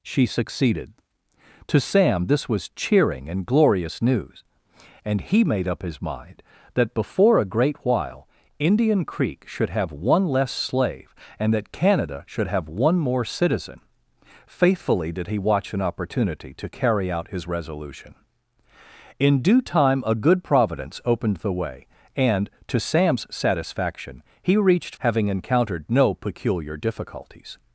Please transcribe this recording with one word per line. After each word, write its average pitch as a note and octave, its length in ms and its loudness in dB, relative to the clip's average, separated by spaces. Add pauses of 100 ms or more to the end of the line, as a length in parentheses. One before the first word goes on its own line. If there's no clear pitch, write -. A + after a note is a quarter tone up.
She - 220 2
succeeded. A2 680 -2 (720)
To D3 120 4
"Sam" A#2 480 2
this C#3+ 220 0
was G#2 260 -2
cheering D#2+ 540 0
and F#2 160 -4
glorious A2+ 560 2
news, A#2 420 0 (640)
and G#2 160 0
he A3+ 220 2
made G#2 240 0
up F2+ 160 -4
his E2+ 180 -6
mind, D2 420 -8 (300)
that A#2+ 200 0
before F#3 460 2
a G#2+ 60 0
great A#2 380 0
while, C#2+ 440 -2 (320)
Indian G3+ 460 2
Creek - 420 -4
should G#2+ 220 -2
have F#2 220 -2
one B2+ 360 0
less C3+ 240 0
slave G2+ 640 -4 (240)
and A2 140 2
that G#2+ 180 -2
Canada F#2+ 560 0
should G#2 200 -4
have F2 220 -2
one C3 300 2
more B2+ 260 0
citizen. B2 560 -4 (640)
Faithfully A#2+ 680 0
did F2 160 -6
he G#2 120 -4
watch G2+ 340 0
an G2 80 -2
opportunity F2 720 -4
to - 160 -10
carry G#2 420 -2
out E2+ 200 -6
his F2 160 -8
resolution. D2+ 680 -8 (1080)
In C#3+ 220 4
due G#3+ 200 4
time C3+ 440 2
a A2+ 100 0
good D#3 280 2
Providence E2 640 0
opened A2+ 320 0
the G2 160 -2
way, D#2+ 320 -6 (300)
and G#2+ 340 0 (180)
to A#2+ 120 0
"Sam's" D#3+ 520 0
satisfaction E2+ 920 -4 (180)
he G3 160 2
reached F#3 420 0
Having A2 280 2
encountered G2 600 0
no A#2 260 4
peculiar F2 640 -4
difficulties. - 840 -8 (160)